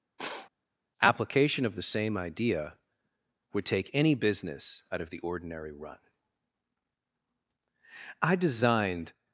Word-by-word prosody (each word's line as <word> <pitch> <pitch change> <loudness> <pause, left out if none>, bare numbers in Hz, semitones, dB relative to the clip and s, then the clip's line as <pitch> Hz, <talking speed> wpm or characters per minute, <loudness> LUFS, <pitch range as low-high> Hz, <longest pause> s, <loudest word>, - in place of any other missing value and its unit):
Application 140 -1 +4
of 110 - -2
the 90 - -7
same 110 -1 +1
idea 90 -1 -3 0.8
would - - -3
take 95 0 -1
any 150 +2 +5
business 105 -6 -2
out - - -4
of - - -10
the - - -10
ordinary 85 -3 -8
run. 75 +1 -15 2.2
I 185 - +4
designed 115 - +1
105 Hz, 105 wpm, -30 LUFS, 85-125 Hz, 2.2 s, any